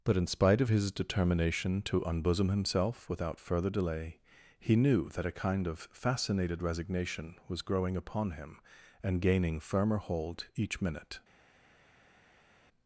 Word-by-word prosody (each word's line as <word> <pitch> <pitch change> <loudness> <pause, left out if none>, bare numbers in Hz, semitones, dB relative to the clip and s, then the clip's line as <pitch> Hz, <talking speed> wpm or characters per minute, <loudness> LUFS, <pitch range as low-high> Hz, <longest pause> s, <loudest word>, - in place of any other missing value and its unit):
But 110 -5 +3
in 90 -1 +2
spite 100 +5 +5
of 130 -4 +3
his 100 -3 +3
determination 90 0 +1
to 90 -2 +1
unbosom 90 +3 +1
himself 100 +2 0
without - - -4
further 85 +3 -1
delay, 80 -5 -3 0.4
he 110 - +3
knew 125 +1 +5
that 90 - -5
a 90 - -1
kind 95 +1 -1
of 80 0 -5
fascinated 95 -9 -1
resignation 85 0 -3
was 90 -2 -4
growing 95 -1 -1
upon 105 +2 -3
him 75 -2 -13 0.4
and 90 -2 0
gaining 90 -4 +3
firmer 100 +5 +1
hold 85 -3 -5
each 105 -3 -3
minute. 85 -7 -5
90 Hz, 140 wpm, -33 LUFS, 85-100 Hz, 0.4 s, spite